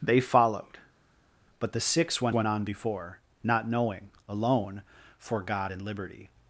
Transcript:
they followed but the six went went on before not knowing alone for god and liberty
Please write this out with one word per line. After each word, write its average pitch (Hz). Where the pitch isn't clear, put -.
they 120
followed 117
but 117
the 117
six -
went 120
went 113
on 107
before 101
not 113
knowing 113
alone 104
for -
god 98
and 92
liberty 98